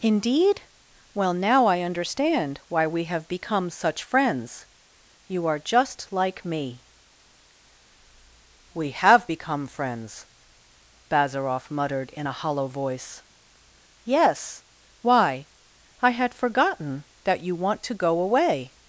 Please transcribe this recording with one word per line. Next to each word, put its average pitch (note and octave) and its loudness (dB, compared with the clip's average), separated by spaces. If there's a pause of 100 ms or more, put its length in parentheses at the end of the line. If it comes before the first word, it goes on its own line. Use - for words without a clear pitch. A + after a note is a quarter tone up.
"Indeed? A#3+ 2 (500)
Well, F#3+ 0
now A3 4
I F3+ 2
understand F3 -2 (100)
why D#3+ 2
we E3 -2
have D#3+ -6
become F3+ -4
such - -4
friends, F#3 -2 (600)
you F3+ -4
are D3+ 0
just - 0
like F#3 -2
me" C#3+ -6 (1900)
"We D#3+ -4
have F#3+ 6
become D3+ -6
friends...," A#2+ -8 (840)
Bazarov C3+ 0
muttered C#3+ -4
in D3 -8
a C3 -6
hollow C#3+ -2
voice. C3 -8 (840)
"Yes.... B3+ 0 (360)
Why, F#3 2 (560)
I B3 6
had A#3+ -2
forgotten A3 -2 (180)
that F#3+ 0
you F3 -4
want F#3+ -2
to A#3+ -8
go E3+ 0
away." F#3+ 0 (140)